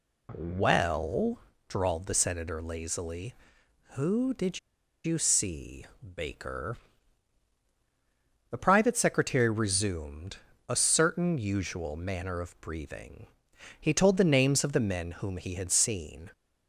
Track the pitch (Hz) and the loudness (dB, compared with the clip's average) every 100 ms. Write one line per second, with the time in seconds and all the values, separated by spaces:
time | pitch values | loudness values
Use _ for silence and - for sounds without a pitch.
0 | _ _ - - 85 90 110 - 87 78 | _ _ -16 -8 -6 0 2 4 2 -2
1 | 80 131 233 240 - _ _ 104 92 82 | -2 0 -2 -4 -14 _ _ -2 0 0
2 | 95 92 - 87 82 80 82 82 80 - | 0 0 2 -2 -6 -6 -6 -8 -6 -6
3 | 82 87 107 - - _ _ _ _ - | -6 -8 -10 -14 -20 _ _ _ _ -4
4 | 156 220 254 254 185 - _ _ _ _ | -2 0 -2 -2 -4 -4 _ _ _ _
5 | 160 160 - - 101 76 60 65 - - | -4 0 2 2 0 -6 -12 -16 -18 -20
6 | 98 90 73 - 65 65 80 123 _ _ | -16 -8 -8 -6 -8 -6 -6 -8 _ _
7 | _ _ _ _ _ _ _ _ _ _ | _ _ _ _ _ _ _ _ _ _
8 | _ _ _ _ _ 120 - 202 233 - | _ _ _ _ _ 0 6 6 6 4
9 | 170 - - 135 117 110 107 95 104 85 | 2 2 2 4 4 2 2 2 2 -2
10 | 73 73 90 - - _ - 123 - - | -6 -10 -12 -14 -20 _ -4 0 2 4
11 | 160 175 175 160 104 98 90 90 80 76 | 2 2 0 0 0 0 -2 -6 -6 -6
12 | 92 90 92 87 87 - - 80 71 53 | -6 -6 -4 -6 -8 -10 -10 -8 -8 -12
13 | 58 - - _ _ _ - - 160 151 | -14 -18 -20 _ _ _ -20 -4 0 6
14 | 190 190 180 135 135 139 147 143 104 90 | 4 6 6 6 6 4 2 2 0 -2
15 | 85 85 101 90 95 90 95 - - 98 | -4 -6 -6 -4 -6 -6 0 2 2 -2
16 | 76 69 82 _ _ _ | -8 -14 -18 _ _ _